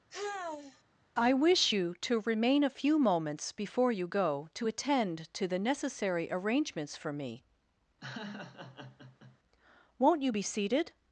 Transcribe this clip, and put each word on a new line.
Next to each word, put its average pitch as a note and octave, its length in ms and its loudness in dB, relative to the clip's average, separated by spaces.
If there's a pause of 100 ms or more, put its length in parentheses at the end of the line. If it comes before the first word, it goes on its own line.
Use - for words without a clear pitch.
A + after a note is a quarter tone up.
(1200)
I A#3+ 140 6
wish D#4+ 400 4
you F3+ 300 0
to A#3 240 0
remain A#3 360 4
a C#4 80 4
few D4+ 300 2
moments E3 540 2
before A#3+ 360 0
you F#3 160 0
go D#3+ 500 -2
to A#3 120 -4
attend A3 720 -2
to F#3+ 120 -2
the F#3 120 -2
necessary G3+ 720 -2
arrangements G3 680 -2
for D3+ 160 -6
me. C3 300 -8 (2500)
Won't D4 240 4
you C4 100 2
be G#3 120 -2
seated?" A3+ 500 -2 (180)